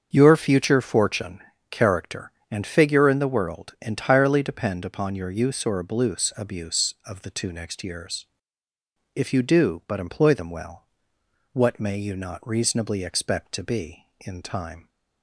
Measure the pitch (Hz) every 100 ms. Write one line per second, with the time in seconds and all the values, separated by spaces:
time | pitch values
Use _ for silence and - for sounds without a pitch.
0 | _ 139 147 160 - 135 - 135 - 120
1 | 101 - 87 90 - _ _ - 110 87
2 | - - - _ _ 107 98 - 151 143
3 | 143 135 139 127 85 82 - _ - 104
4 | - 131 139 143 139 - 104 90 90 -
5 | 98 95 92 98 127 - 120 95 90 113
6 | 123 101 - - 101 92 82 - - -
7 | - 92 95 - 98 85 85 - 95 85
8 | 90 - - _ _ _ _ _ _ _
9 | _ - 131 131 123 170 120 85 - 101
10 | 90 - 156 139 85 82 80 85 _ _
11 | _ _ _ _ _ 131 123 - 104 101
12 | 101 95 92 87 - 113 117 120 107 104
13 | 87 - - 92 _ - 87 117 78 -
14 | _ _ - 90 - 98 85 82 _ _
15 | _ _